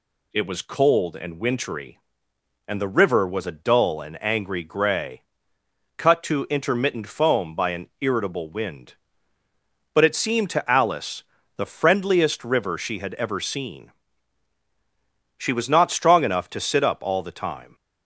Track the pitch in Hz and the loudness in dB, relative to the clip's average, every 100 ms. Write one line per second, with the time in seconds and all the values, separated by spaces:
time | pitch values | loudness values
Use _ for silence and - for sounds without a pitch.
0 | _ _ _ 107 95 90 - - 143 117 | _ _ _ -4 -4 -6 -8 2 4 4
1 | 87 78 87 82 117 127 - 78 67 - | 0 -6 -12 -4 -4 -4 -6 -8 -10 -20
2 | _ _ _ _ _ _ - 101 101 107 | _ _ _ _ _ _ -10 -6 0 4
3 | 185 120 92 95 87 78 - 120 98 78 | 4 4 2 -2 -6 -6 2 4 4 -2
4 | 76 80 107 110 98 92 80 98 101 92 | -8 -6 -4 -2 -4 -6 -6 -2 0 0
5 | 71 64 _ _ _ _ _ _ _ - | -4 -12 _ _ _ _ _ _ _ 0
6 | 160 170 - 147 - 143 135 120 135 117 | 2 2 2 -2 0 -2 0 0 0 -2
7 | 101 - 160 123 82 82 90 87 85 _ | -12 0 2 2 0 -2 -2 -2 -10 _
8 | 135 120 101 87 80 92 104 71 62 _ | -2 -2 -2 -6 -8 -6 -8 -8 -20 _
9 | _ _ _ _ _ _ _ _ _ 151 | _ _ _ _ _ _ _ _ _ 4
10 | 156 - 220 226 196 - - 131 113 76 | 4 2 -2 0 0 -4 2 2 2 -2
11 | - - _ _ _ - 101 - 160 196 | -8 -12 _ _ _ -8 -8 2 4 4
12 | 190 185 151 - 117 127 98 85 - 104 | 2 2 2 -2 -2 0 0 -6 -6 -8
13 | 95 - 113 95 - 143 127 71 52 _ | -8 -6 -4 -4 -6 -6 -8 -12 -20 _
14 | _ _ _ _ _ _ _ _ _ _ | _ _ _ _ _ _ _ _ _ _
15 | _ _ _ _ - 120 123 156 175 - | _ _ _ _ -4 -4 2 4 4 2
16 | 160 175 123 92 - 104 - 143 139 85 | 4 4 4 -2 -2 -8 0 2 2 -2
17 | 98 95 87 - 90 67 62 _ _ _ | -2 -2 -4 -8 -8 -8 -16 _ _ _